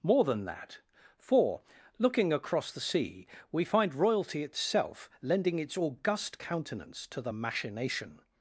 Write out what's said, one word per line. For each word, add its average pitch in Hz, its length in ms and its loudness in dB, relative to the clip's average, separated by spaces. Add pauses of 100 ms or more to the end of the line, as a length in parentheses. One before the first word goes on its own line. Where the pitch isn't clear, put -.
More 214 200 6
than 113 220 2
that; - 340 -10 (380)
for, 170 440 2 (380)
looking 220 340 4
across 147 380 -2
the - 80 -12
sea, 92 480 -2 (240)
we 165 120 0
find 202 300 4
royalty 170 500 2
itself - 680 -2 (120)
lending 170 380 2
its 156 180 -4
august 180 640 -2
countenance - 680 -6
to - 120 -8
the 113 120 -4
machination. 110 880 -6 (220)